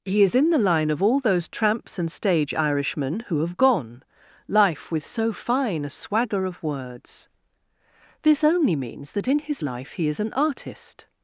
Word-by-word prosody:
He 200 +1 +3
is 195 - +3
in 275 +6 +4
the 300 -11 +3
line 160 -4 +2
of 155 +4 -1
all 240 +7 +4
those 190 -10 +1
tramps 215 -2 -1
and 165 -2 -2
stage 165 -6 0
Irishmen 150 - -1
who 160 -6 0
have 170 +2 -3
gone! 170 - +2 0.5
life 200 -9 +2
with 155 -3 -2
so 225 -1 -1
fine 225 - -1
a 145 - -7
swagger 210 - -1
of 185 -2 -6
words. 130 -5 -7 0.9
This 305 -1 +4
only 305 - +4
means 135 +1 -7
that 205 +3 -4
in 275 +3 +4
his 295 -1 -5
life 130 -1 -6
he 160 -3 0
is 150 - -2
an 210 +1 -2
artist. 290 +1 -4
190 Hz, 180 wpm, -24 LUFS, 150-235 Hz, 0.9 s, in